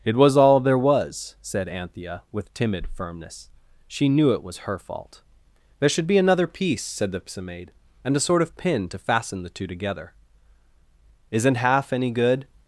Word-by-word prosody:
"It 110 Hz, -1 st, 0 dB
was 140 Hz, +1 st, +7 dB
all 135 Hz, -1 st, +8 dB
there 130 Hz, 0 st, +3 dB
was," 140 Hz, +3 st, 0 dB
said 95 Hz, +9 st, -5 dB
Anthea, 90 Hz, 0 st, -11 dB
with 105 Hz, -4 st, -9 dB
timid 95 Hz, -8 st, -3 dB
firmness. 85 Hz, -9 st, -13 dB, 0.4 s
She 140 Hz, -, 0 dB
knew 145 Hz, +1 st, +4 dB
it -, -, -5 dB
was 90 Hz, -2 st, -12 dB
her -, -, -7 dB
fault. -, -, -14 dB, 0.6 s
"There 145 Hz, -, +4 dB
should 160 Hz, +3 st, -1 dB
be 200 Hz, +1 st, +4 dB
another 185 Hz, -2 st, +4 dB
piece," 185 Hz, 0 st, -3 dB
said 105 Hz, -3 st, -4 dB
the 95 Hz, -, -6 dB
Psammead, 90 Hz, -1 st, -13 dB, 0.3 s
"and 135 Hz, +3 st, 0 dB
a -, -, +2 dB
sort 175 Hz, +5 st, +3 dB
of 165 Hz, 0 st, -3 dB
pin 155 Hz, -, -2 dB
to 95 Hz, -, -10 dB
fasten 105 Hz, -2 st, -2 dB
the 90 Hz, -, -12 dB
two 95 Hz, -, -9 dB
together." 95 Hz, +2 st, -8 dB, 1.2 s
"Isn't 120 Hz, +5 st, +2 dB
half 130 Hz, +3 st, +1 dB
any 130 Hz, -1 st, -1 dB
good?" 125 Hz, +3 st, +1 dB
120 Hz, 180 wpm, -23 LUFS, 95-140 Hz, 1.2 s, all